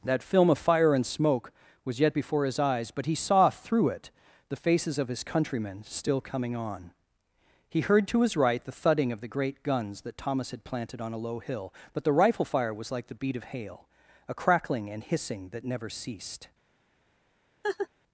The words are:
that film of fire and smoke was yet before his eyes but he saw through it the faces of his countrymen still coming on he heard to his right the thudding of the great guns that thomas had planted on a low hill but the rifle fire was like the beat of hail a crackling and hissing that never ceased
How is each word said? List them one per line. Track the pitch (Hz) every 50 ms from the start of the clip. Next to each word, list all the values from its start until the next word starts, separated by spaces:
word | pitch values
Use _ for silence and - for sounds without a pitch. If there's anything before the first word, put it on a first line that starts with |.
| -
that | 131 131 123 -
film | - - 190 180 175
of | 147
fire | - - - 170 160 165 156 143
and | 131 117
smoke | - - - 151 151 135 120 - - _ _ _ _ _ _ _
was | 131 120 117
yet | 151 151 147
before | 151 131 - 151 147 143
his | 135 123 -
eyes | 143 139 127 120 117 -
but | _ - 127
he | 147 165
saw | - - - 202 190 185 151
through | - - - - 226 233 185 123
it | 92 87 - - _ _ _ _ _ _ _ _
the | 143
faces | - - 170 170 170 - 165 139 147
of | 135 117
his | 123 - -
countrymen | - - 165 156 - - 117 107 101 95 104 107
still | - - - - 147 139 135
coming | - - - 131 123 120 120
on | 117 113 110 101 90 90 87 _ _ _ _ _ _ _ _ _ _ _ _ _ _ _ _
he | - 165
heard | - - 202 214 202 -
to | - 233
his | 240 226 -
right | 160 135 123 117 123 _
the | -
thudding | - - - 165 156 151 139 120
of | 117 104
the | 120 113
great | 113 139 135 135 - _
guns | _ 147 135 127 107 101 101 -
that | _ 120 - -
thomas | - 139 135 135 123 -
had | - 117 _
planted | - 131 120 117 - - 113
on | 113 113
a | 113 113
low | 113 117 117 117
hill | - - 135 110 95 92 _ - - - _
but | 151 -
the | 160
rifle | 143 151 190 226 226 - 165
fire | - - 135 123 113 107
was | 104 113 -
like | 131 123 117
the | _ 120
beat | - - 135 123
of | 123 -
hail | - - 127 107 98 85 - _ _ _ _ _ _ _ _ _ -
a | 131
crackling | - - 190 180 165 - - 151 117 101 101
and | 104 110 107
hissing | - 170 151 - - 117 101 92 92
that | 104 117 127
never | 127 127 120 117 104
ceased | - - - 135 110 90 - - - - - _ _ _ _ _ _ _ _ _ _ _ _ _ _ _ _ _ _ _ _ _ _ _ _ 415 - - 392 _ _ _ _ _